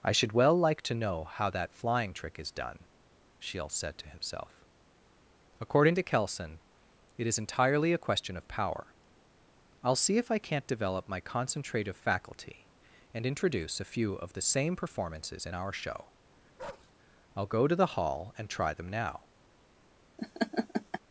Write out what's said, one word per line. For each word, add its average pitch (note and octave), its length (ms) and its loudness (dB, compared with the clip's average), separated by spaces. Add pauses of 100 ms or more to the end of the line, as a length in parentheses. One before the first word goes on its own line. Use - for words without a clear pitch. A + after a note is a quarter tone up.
"I G2+ 100 2
should A2 180 2
well C3 260 6
like D#3+ 260 2
to A#2+ 120 -2
know F#2+ 300 -2
how G2+ 260 -2
that F2+ 240 -4
flying A#2 380 0
trick - 260 -10
is D#2 120 -8
done," B1 340 -8 (520)
Shiel D#2 320 -6
said - 300 -4
to D2 100 -16
himself. - 560 -10 (920)
"According D3 340 6
to F3+ 100 2
Kelson F2 560 0 (580)
it A2+ 100 0
is A2+ 100 2
entirely C#3 560 2
a E3 60 0
question - 360 -2
of F2 120 -10
power. - 480 -4 (880)
I'll B2+ 120 4
see G3 220 4
if A#3+ 140 2
I A3 80 4
can't D3 260 -2
develop F#2+ 420 0
my F#2 140 -4
concentrative A#2+ 760 -2
faculty - 760 -4 (420)
and A2+ 140 -2
introduce C3 520 0
a F#2+ 60 -4
few A2 300 0
of - 180 -10
the F#2 80 -6
same D3 340 2
performances E2 680 -6
in F2 100 -6
our F#2 200 -4
show. - 400 -8 (1200)
I'll G2+ 100 -2
go A2+ 220 4
to E3+ 80 4
the F3+ 180 4
Hall D#2+ 440 -2
and A2 100 -8
try D#2+ 240 0
them E2+ 160 -8
now." - 400 -4 (1800)